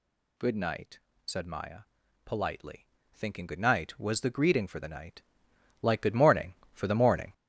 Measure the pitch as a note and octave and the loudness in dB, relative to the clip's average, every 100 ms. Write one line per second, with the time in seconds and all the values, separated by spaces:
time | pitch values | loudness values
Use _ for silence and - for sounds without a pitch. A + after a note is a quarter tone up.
0 | _ _ _ _ A#2+ G#2+ F2 - - - | _ _ _ _ -2 0 -4 -4 -10 -20
1 | _ _ - F#2+ E2+ D2+ - F2 - _ | _ _ -8 -6 -6 -8 -10 -14 -20 _
2 | _ _ - A2 F2 - D2 - _ _ | _ _ -6 -2 -2 -4 -12 -16 _ _
3 | _ _ A2 - F2 - A#2 G#2+ D#2 - | _ _ -8 -8 -8 0 2 2 -2 -6
4 | G#2 A2 C3 C3 D#3+ C3 F#2+ - E2+ C#2+ | -2 0 -2 2 2 2 -2 -8 -10 -10
5 | D#2+ - _ _ _ _ _ _ A2+ A2+ | -14 -18 _ _ _ _ _ _ 0 2
6 | G#2+ A2+ D3+ G2 F#2 - - - G2 G#2+ | 0 6 6 6 0 -14 -20 -6 -2 4
7 | B2 F2 - _ | 4 4 -4 _